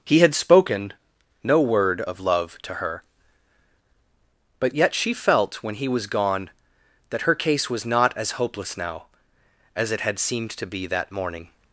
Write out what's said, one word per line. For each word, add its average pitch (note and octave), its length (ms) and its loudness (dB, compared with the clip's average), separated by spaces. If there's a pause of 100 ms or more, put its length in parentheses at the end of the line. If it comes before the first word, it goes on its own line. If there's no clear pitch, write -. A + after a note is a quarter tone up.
He D#3+ 160 4
had E3 160 6
spoken A2+ 580 4 (500)
no C#3+ 180 4
word G2+ 400 2
of F2+ 200 -8
love F2 400 0
to - 140 -12
her; E2+ 280 -8 (1600)
but B2+ 120 0
yet D#3 220 2
she A3+ 180 -2
felt, B2 420 2
when G#2+ 200 -8
he C3 140 -4
was A#2+ 180 -2
gone, G2 440 -2 (580)
that - 140 -6
her E3 120 2
case D3 340 -2
was A2 160 -4
not A#2+ 320 2
as - 220 -6
hopeless A#2 380 -6
now E2+ 300 -8 (680)
as A2 160 -2
it A2 80 -2
had G2+ 200 -4
seemed A2+ 320 -4
to - 140 -8
be F#2 220 -8
that F2+ 240 -4
morning. F2 380 -6 (240)